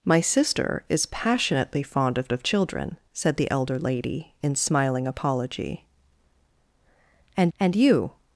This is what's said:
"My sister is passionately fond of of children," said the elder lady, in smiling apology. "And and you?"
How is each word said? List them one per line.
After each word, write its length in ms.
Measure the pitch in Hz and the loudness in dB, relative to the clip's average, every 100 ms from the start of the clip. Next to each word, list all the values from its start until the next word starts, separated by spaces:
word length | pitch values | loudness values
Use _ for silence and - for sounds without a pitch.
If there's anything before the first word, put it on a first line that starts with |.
"My 160 | - 165 | 4 4
sister 640 | 165 269 294 - - - - | 4 2 2 0 -2 -4 -2
is 160 | 156 | -2
passionately 760 | - - 226 240 - 139 - 143 | -2 -4 -2 0 0 0 -2 -4
fond 340 | 139 139 127 123 | -2 0 0 0
of 100 | 123 | -4
of 100 | 123 | -4
children," 580 | - 208 185 - 69 165 _ | 0 0 0 -2 -8 -10 _
said 220 | - 156 | -2 -2
the 160 | 156 143 | 0 0
elder 300 | 135 131 131 | 0 -2 -2
lady, 520 | 143 127 - - - _ | -2 -4 -4 -8 -10 _
in 140 | 147 | -4
smiling 540 | 139 - 147 135 127 127 | -2 0 0 2 0 -4
apology. 760 | 127 143 131 123 - - - _ _ _ _ _ _ _ _ _ _ _ _ _ _ _ | -4 -2 -2 -4 -6 -8 -8 _ _ _ _ _ _ _ _ _ _ _ _ _ _ _
"And 180 | - 175 - | 0 0 2
and 180 | 185 | 0
you?" 380 | 196 269 160 82 - _ | 4 6 4 2 -10 _